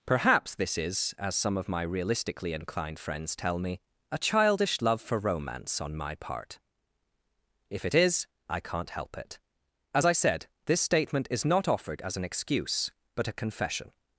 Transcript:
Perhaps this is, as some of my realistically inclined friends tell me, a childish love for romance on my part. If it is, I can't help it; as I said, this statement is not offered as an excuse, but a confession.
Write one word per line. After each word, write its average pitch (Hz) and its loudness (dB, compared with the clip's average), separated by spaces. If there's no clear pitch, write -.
Perhaps 143 4
this - 0
is, 85 -2
as 98 -2
some 101 2
of 95 -2
my 87 0
realistically 90 -2
inclined 78 -6
friends 78 -4
tell 87 0
me, 90 -2
a 147 -4
childish 208 2
love 113 4
for - 0
romance 76 -2
on 76 -4
my 76 -4
part. - -8
If 98 -6
it 92 0
is, 175 4
I 85 -2
can't 85 -6
help - -8
it; - -12
as 143 4
I 175 6
said, 110 2
this 170 2
statement 151 2
is 123 -2
not 180 2
offered 92 0
as 95 -4
an 92 -2
excuse, - -2
but - -2
a 107 -2
confession. - -4